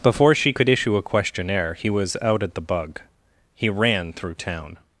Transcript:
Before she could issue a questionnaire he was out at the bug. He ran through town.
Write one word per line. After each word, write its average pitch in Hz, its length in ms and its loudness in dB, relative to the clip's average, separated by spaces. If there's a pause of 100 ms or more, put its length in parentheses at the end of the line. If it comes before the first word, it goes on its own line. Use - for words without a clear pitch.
Before 143 300 6
she 143 180 2
could 127 160 2
issue 123 280 2
a 98 80 0
questionnaire 92 720 -2
he - 140 -4
was 101 340 -2
out 110 180 2
at 95 140 -6
the - 60 -6
bug. 80 400 -6 (520)
He 110 160 -2
ran 101 440 0
through 87 200 -8
town. 82 440 -10 (240)